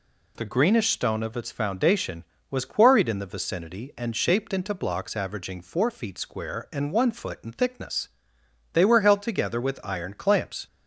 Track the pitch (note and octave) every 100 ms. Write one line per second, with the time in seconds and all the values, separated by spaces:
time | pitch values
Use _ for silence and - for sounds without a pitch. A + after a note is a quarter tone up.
0 | _ _ _ - G#2+ B2 D#3+ A3+ - -
1 | A#2 A2 A2+ A#2 - - G#2+ F#2 D3+ G3
2 | - E2+ - _ _ C3 - - A#3 B3+
3 | B2 G#2 G2 G2+ - F#2 E2 F#2 C3 -
4 | A#2 A2 - G#3 - F#3+ F#3 F#3+ G#2+ F2+
5 | - A2 F#2+ G2+ F#2 F#2 - E3 A#3 -
6 | G#2+ F2+ - F#2+ D#2+ G2 - C#3+ D3 F#3
7 | B3+ - - - A2+ - B3+ - - -
8 | - _ _ _ _ _ _ E3 G3+ A#3
9 | G3+ G3+ A#3 F#3 G2+ A#2+ C3 C3+ G2 F#2
10 | F2 G2 - G3+ - - - _